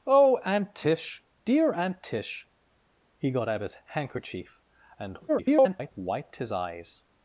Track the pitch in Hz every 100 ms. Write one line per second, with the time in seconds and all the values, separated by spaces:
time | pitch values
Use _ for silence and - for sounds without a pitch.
0 | - 277 269 247 185 202 196 - - 160
1 | - - _ _ - 285 320 165 185 185
2 | - 113 - - - _ _ _ _ _
3 | _ _ 139 127 110 107 101 - _ 156
4 | 139 - - 95 87 _ _ _ _ -
5 | 98 92 - 285 - 294 262 185 151 -
6 | 90 113 - - 120 98 90 85 85 -
7 | _ _